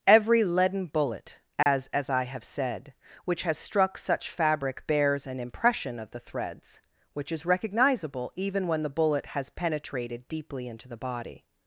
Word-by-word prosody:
Every 225 +2 +9
leaden 185 0 +2
bullet, 145 -6 -3 0.2
as 140 -2 +3
as 145 -1 -1
I 130 -1 +2
have 125 -2 -7
said, 135 0 -1 0.3
which 175 -2 0
has 160 -4 +1
struck 190 -2 +2
such - - +2
fabric 155 -5 0
bears 145 -2 +3
an 130 -1 -6
impression 125 - 0
of 110 -2 -10
the - - -9
threads - - -5 0.3
which 145 +2 -4
is 165 +1 -4
recognizable 185 - +2
even 195 0 -2
when 160 -2 0
the 145 -2 -4
bullet 155 -2 +1
has 140 -1 -2
penetrated 130 -7 -4
deeply 140 -5 -6
into 115 +1 -10
the 120 -2 -11
body. 120 -1 -7
150 Hz, 165 wpm, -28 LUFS, 130-180 Hz, 0.3 s, Every